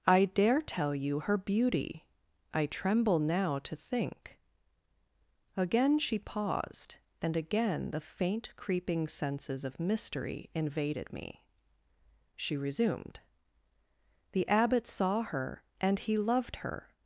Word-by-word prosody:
I 185 +1 +8
dare 210 +9 +4
tell 145 - -1
you 145 +1 -1
her 205 +6 +2
beauty. 200 -3 0 0.5
I 155 -1 +2
tremble 195 +4 +3
now 160 -1 +1
to 150 - -6
think" 240 +10 -5 1.2
Again 240 +11 +4
she 245 -8 +1
paused, 210 0 -4 0.3
and 165 0 0
again 210 +6 0
the 155 - -3
faint 185 +8 -3
creeping 180 -4 -1
senses 140 -3 -4
of 135 +2 -6
mystery 205 +6 -2
invaded 150 -2 -2
me. - - -11 0.9
She 150 - -2
resumed; 140 +11 -1 1.1
"The 185 -2 +1
abbot 235 +3 +4
saw 195 +3 +2
her 135 -12 -5 0.2
and 195 +1 +3
he 215 -1 0
loved 240 +4 +1
her. - - -7
185 Hz, 120 wpm, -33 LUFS, 150-220 Hz, 1.2 s, I